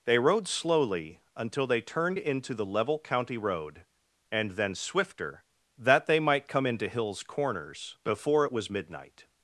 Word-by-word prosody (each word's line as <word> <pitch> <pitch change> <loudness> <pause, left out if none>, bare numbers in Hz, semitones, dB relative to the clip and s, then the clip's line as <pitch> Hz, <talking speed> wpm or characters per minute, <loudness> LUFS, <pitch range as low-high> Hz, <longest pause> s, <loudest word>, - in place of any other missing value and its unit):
They 120 - +6
rode 200 - +4
slowly 100 - 0
until 130 +4 -2
they 115 - +3
turned 175 - -1
into 135 -6 -2
the 105 -3 -3
level 110 +10 0
county 125 -3 -2
road 80 -9 -4 0.5
and 110 -2 0
then 100 -1 -1
swifter - - -3 0.3
that - - +6
they 160 -1 +5
might 140 -2 +3
come 135 -2 +1
into 120 -3 0
Hill's 110 -5 -4
Corners 140 -5 -5
before 150 0 +3
it 145 - +1
was 110 -5 -4
midnight. 100 -1 -9
125 Hz, 160 wpm, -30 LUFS, 105-145 Hz, 0.5 s, They